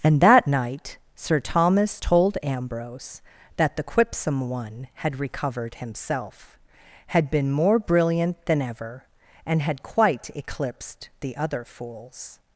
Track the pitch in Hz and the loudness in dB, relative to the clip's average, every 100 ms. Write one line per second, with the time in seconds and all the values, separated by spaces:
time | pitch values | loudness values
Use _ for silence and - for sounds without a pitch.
0 | 156 151 180 254 - 139 123 139 - - | 4 6 8 8 6 0 -2 -8 -12 -18
1 | _ - - 151 - 170 170 196 208 - | _ -16 -2 -2 2 2 4 4 0 -2
2 | - 175 190 - 143 131 123 117 120 127 | 2 4 4 0 -4 -6 -6 -8 -10 -12
3 | - - - - - - 156 - - - | -16 -20 -20 -20 -14 0 0 0 -2 2
4 | 226 - - 139 123 123 110 113 131 - | 2 0 -4 -2 -4 -6 -8 -12 -14 -6
5 | 156 135 139 - 143 120 117 - 120 110 | -6 -4 -8 -4 -4 -4 -8 -8 -10 -10
6 | - 139 104 - - _ _ _ - - | -4 -4 -4 -16 -20 _ _ _ -20 -20
7 | - 175 143 151 139 143 180 226 214 170 | -2 0 2 0 2 2 2 2 4 2
8 | 165 170 170 175 - 151 127 113 113 127 | 4 2 -2 -2 0 0 0 -6 -10 -12
9 | _ _ _ - - 160 147 139 - - | _ _ _ -16 -2 0 0 -4 -4 2
10 | 214 127 - 151 - - 135 - - - | 2 2 -8 -12 -10 -6 -6 -6 -18 -18
11 | - _ 135 127 156 135 117 - 120 113 | -20 _ -10 -6 -4 -4 -8 -12 -12 -12
12 | 120 - - - _ | -16 -18 -18 -20 _